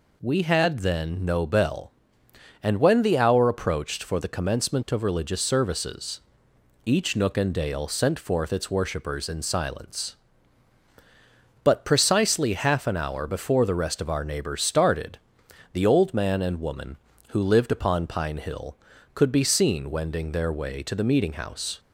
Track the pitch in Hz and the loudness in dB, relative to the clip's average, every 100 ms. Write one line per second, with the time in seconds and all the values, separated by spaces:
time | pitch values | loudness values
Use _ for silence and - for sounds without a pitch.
0 | _ _ 113 160 165 165 170 135 92 82 | _ _ -2 0 2 4 2 2 0 0
1 | 80 92 87 87 80 107 82 76 - _ | -2 -2 0 0 2 2 2 -2 -12 _
2 | _ _ _ - - _ 107 101 160 226 | _ _ _ -20 -20 _ -2 4 6 6
3 | 220 147 117 123 120 113 - 78 71 - | 4 4 6 6 4 2 -2 -2 -4 -10
4 | - 90 80 - 90 120 - 135 - 113 | -4 -4 -2 -4 0 0 0 -4 -2 -2
5 | 107 85 78 92 - 131 110 82 - - | 0 -2 -2 -4 0 0 0 -4 -6 -10
6 | - - _ _ _ _ _ _ - 156 | -12 -12 _ _ _ _ _ _ 0 0
7 | - 107 98 - 98 87 73 69 73 - | 0 0 0 2 0 0 -2 -4 -6 0
8 | 127 165 - 87 80 95 - 95 95 87 | 0 0 -2 -2 0 -4 -2 -2 -2 -6
9 | - 71 82 80 - 92 71 - - - | -6 -8 -6 -6 -4 -2 -4 -8 -12 -10
10 | - - _ _ _ _ _ _ _ _ | -10 -12 _ _ _ _ _ _ _ _
11 | _ _ _ _ _ _ 143 120 - 143 | _ _ _ _ _ _ 2 2 2 2
12 | - 190 220 - 135 92 143 143 - 92 | 4 4 2 0 0 0 0 0 0 -2
13 | 71 67 78 92 - 131 110 87 80 - | -4 -6 -6 -6 0 2 2 0 -2 -4
14 | 80 76 76 73 73 71 - 147 170 78 | -4 -4 -4 -6 -6 -4 0 2 2 2
15 | - - _ _ _ - - 90 101 151 | -6 -14 _ _ _ -20 -10 0 4 4
16 | 190 107 98 95 90 87 80 69 65 76 | 4 0 0 0 0 -2 -6 -8 -12 -16
17 | _ _ _ 104 95 110 120 107 101 90 | _ _ _ -2 4 4 2 -2 0 0
18 | 85 87 78 76 - 71 - - _ - | -2 -4 -4 -6 -8 -10 -12 -16 _ -20
19 | _ - 139 139 135 - 185 80 69 80 | _ 0 2 2 2 2 2 0 -4 -4
20 | 80 82 80 82 82 76 67 69 71 98 | -4 -4 -4 -2 -2 -2 -6 -8 -6 -2
21 | 110 139 87 73 - - - - _ | 2 2 0 -6 -12 -10 -10 -10 _